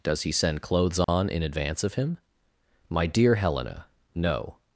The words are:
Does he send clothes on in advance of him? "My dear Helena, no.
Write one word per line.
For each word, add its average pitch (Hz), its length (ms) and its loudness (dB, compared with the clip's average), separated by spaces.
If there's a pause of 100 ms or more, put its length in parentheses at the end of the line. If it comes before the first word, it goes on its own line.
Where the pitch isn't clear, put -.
Does 78 200 -2
he 80 80 -2
send 78 300 0
clothes 90 380 0
on 90 300 2
in 82 140 -2
advance 76 400 -4
of 101 100 -2
him? 151 240 -2 (720)
"My 82 160 0
dear 113 300 4
Helena, 67 500 -4 (300)
no. 85 400 -2 (200)